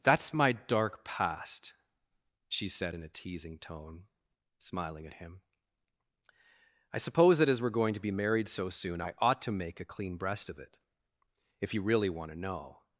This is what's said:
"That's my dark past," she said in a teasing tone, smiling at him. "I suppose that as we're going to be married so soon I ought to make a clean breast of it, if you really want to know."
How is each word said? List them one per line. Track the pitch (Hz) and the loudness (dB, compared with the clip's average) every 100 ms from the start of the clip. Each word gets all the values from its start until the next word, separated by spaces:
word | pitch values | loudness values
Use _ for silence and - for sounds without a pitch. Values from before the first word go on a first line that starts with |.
"That's | - 151 - | 6 6 4
my | 156 139 | 4 4
dark | 117 - 110 107 - | 4 2 2 2 -2
past," | - - 90 78 - - - - _ _ _ _ _ _ _ | -10 -2 0 0 -8 -10 -12 -18 _ _ _ _ _ _ _
she | - 98 | -4 -2
said | - 90 | -2 -2
in | 82 | -6
a | 80 | -10
teasing | - 92 87 82 80 | -10 -8 -8 -8 -12
tone, | - 80 80 82 95 _ _ _ _ _ | -12 -10 -10 -14 -18 _ _ _ _ _
smiling | - 92 82 78 | -8 -4 -6 -8
at | 80 | -14
him. | - 85 92 _ _ _ _ _ _ _ _ _ _ _ _ _ _ _ | -16 -16 -18 _ _ _ _ _ _ _ _ _ _ _ _ _ _ _
"I | - | -4
suppose | - - 175 160 | 0 6 8 8
that | 151 | 6
as | 123 | 4
we're | 120 | 0
going | 113 110 | 2 2
to | 101 | 0
be | 104 | -2
married | 98 104 113 107 | 0 2 0 0
so | - 92 | -4 -4
soon | - 92 85 | -2 -4 -4
I | 87 - | -6 0
ought | 117 131 | 0 0
to | - | -2
make | 98 85 - | -4 -6 -8
a | |
clean | - - 95 87 | -14 -8 -8 -4
breast | 95 104 - | -4 -4 -8
of | 76 | -12
it, | 69 _ _ _ _ _ _ _ _ _ | -16 _ _ _ _ _ _ _ _ _
if | 101 | -4
you | 110 | -2
really | 98 113 98 | 2 2 2
want | 82 80 | -2 -8
to | 80 | -8
know." | 95 90 69 - _ | -6 -6 -8 -20 _